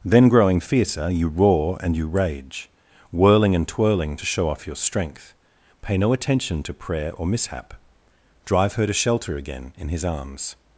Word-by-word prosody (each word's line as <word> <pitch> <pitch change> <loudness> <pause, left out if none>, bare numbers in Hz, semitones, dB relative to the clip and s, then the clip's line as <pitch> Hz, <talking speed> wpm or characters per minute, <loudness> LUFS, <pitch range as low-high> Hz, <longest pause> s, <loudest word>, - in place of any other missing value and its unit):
Then 125 +2 +7
growing 100 -7 +5
fiercer, 85 +1 -1
you 85 -1 0
roar 90 0 +2
and 85 -2 -1
you 80 -1 -3
rage, 80 -7 -4 0.4
Whirling 100 +3 +5
and 85 -1 -1
twirling 80 -5 0
to 80 - -11
show - - 0
off - - -7
your - - -10
strength, - - -4 0.5
Pay 100 - -3
no 105 +6 +2
attention 130 - -1
to - - -8
prayer 75 -2 -6
or 85 - -7
mishap 115 +5 -4 0.7
Drive 95 +2 +1
her 110 -3 0
to 105 - -2
shelter 115 -8 0
again 65 -2 -11
in - - -10
his 85 +2 -5
arms. 70 -5 -6
90 Hz, 175 wpm, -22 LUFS, 80-105 Hz, 0.7 s, Then